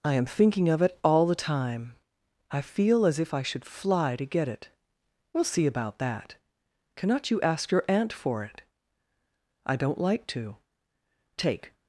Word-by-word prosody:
I 145 -2 +1
am 125 -1 +2
thinking 205 +5 +4
of 160 0 +3
it 180 0 +3
all 160 +2 +6
the 175 - +2
time; 120 -7 -4 0.6
I 140 - -3
feel 215 +8 +3
as 165 -3 +3
if 160 -2 -3
I 140 - -1
should 125 - -5
fly 170 -10 0
to 140 - -5
get 155 +3 -1
it!" - - -10 0.6
"We'll 340 +1 +2
see 170 - +1
about 115 -7 -3
that. 125 -4 -5 0.6
Cannot 250 +8 0
you 225 - +2
ask 160 0 0
your 185 -2 +3
aunt 215 +4 +1
for 120 -6 -4
it?" 105 - -13 1.0
"I 130 - 0
don't 135 +2 -2
like 195 +6 0
to." 110 -6 -7 0.8
"Take - - -2
160 Hz, 170 wpm, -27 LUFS, 130-190 Hz, 1.0 s, all